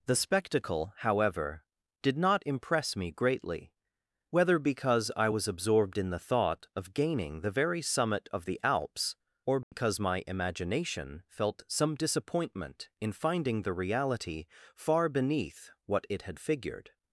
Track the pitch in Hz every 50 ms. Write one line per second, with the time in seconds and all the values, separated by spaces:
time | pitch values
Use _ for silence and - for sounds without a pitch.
0 | _ - 127 - - _ 196 196 185 - - 135 - - 87 78 80 98 - -
1 | - 110 101 104 107 104 - 87 76 73 78 80 _ _ _ _ _ _ _ _
2 | - 139 131 151 180 185 202 196 - 147 139 127 - - 165 160 143 - - 101
3 | 92 85 78 - 123 127 131 - - 85 85 - - - _ _ _ _ _ _
4 | _ _ _ _ _ _ - 175 180 175 180 160 139 143 131 - - 131 120 117
5 | 107 110 - - 110 110 107 107 - 113 95 85 87 110 110 110 104 95 - 104
6 | 92 92 90 87 - - 127 123 104 82 82 - - _ _ 98 90 92 - -
7 | 143 160 165 120 85 73 76 80 82 104 95 131 147 170 175 170 143 - - 139
8 | 120 110 104 98 _ - - 98 85 95 90 - - 131 139 85 76 - _ -
9 | - - - _ _ _ _ _ _ - 135 135 127 _ - - 127 113 95 -
10 | 104 92 92 92 - - 95 95 90 90 87 - 90 87 104 151 175 - - -
11 | 71 67 71 85 _ _ - - 107 104 - - - _ - - 151 156 156 127
12 | 156 151 - 151 - - - 170 170 - _ 101 80 67 - - - _ _ _
13 | 107 110 101 - - 156 175 180 151 131 113 107 95 101 90 87 92 92 107 127
14 | 143 135 123 - - 87 80 80 78 _ - - - - _ - - - 156 165
15 | 170 160 131 135 127 135 156 147 95 69 - - - - - _ _ - 101 95
16 | - _ 101 90 - 98 85 - - - 156 135 98 76 57 - - - _ _
17 | _ _